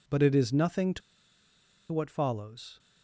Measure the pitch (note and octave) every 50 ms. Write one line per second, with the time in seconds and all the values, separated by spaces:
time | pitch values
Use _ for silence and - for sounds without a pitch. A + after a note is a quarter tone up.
0 | _ _ C#3+ C#3+ D3 C#3+ C3+ C#3+ B2+ A2 C3 C#3+ D#3+ E3+ - G3+ F#3 F#3 F3 -
1 | _ _ _ _ _ _ _ _ _ _ _ _ _ _ _ _ _ - E3 D#3
2 | D#3 D3+ - - D3 C3 A#2 G#2+ G#2 G#2+ A2+ B2 - - - - _ _ _ _